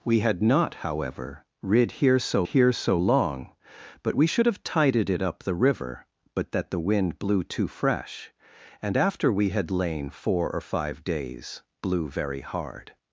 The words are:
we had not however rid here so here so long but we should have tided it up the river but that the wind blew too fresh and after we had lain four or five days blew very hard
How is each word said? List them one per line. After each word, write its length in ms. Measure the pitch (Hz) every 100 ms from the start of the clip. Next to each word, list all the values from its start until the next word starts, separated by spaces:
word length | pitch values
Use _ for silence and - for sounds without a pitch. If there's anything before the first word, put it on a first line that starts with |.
we 160 | - 113
had 220 | 113 90
not 340 | 110 143 165
however 680 | - 85 76 69 67 64 73 _ _
rid 300 | 95 113 117
here 260 | - 135 127
so 240 | - 113 87
here 260 | 135 123
so 240 | 120 - 90
long 540 | 92 131 87 67 65 _ - - - -
but 100 | 113
we 120 | 123 160
should 180 | - 233
have 160 | 202
tided 480 | - 165 147 117 95
it 120 | 92
up 200 | 95 -
the 120 | -
river 520 | 87 131 131 64 62 _ _ _
but 180 | - -
that 180 | 92 -
the 80 | 90
wind 400 | 85 104 92 80
blew 240 | 95 101
too 240 | 85 - 92
fresh 640 | - 135 107 - - - _ _ - - -
and 140 | 104 117
after 360 | 185 - 143
we 160 | 101 101
had 220 | 101 85
lain 400 | 92 87 78 71
four 400 | - - 90 85
or 100 | 85
five 420 | - 87 76 73
days 580 | 80 80 65 62 - - _ _
blew 260 | 95 90 76
very 340 | 76 71 69
hard 500 | 71 90 73 50 - _ _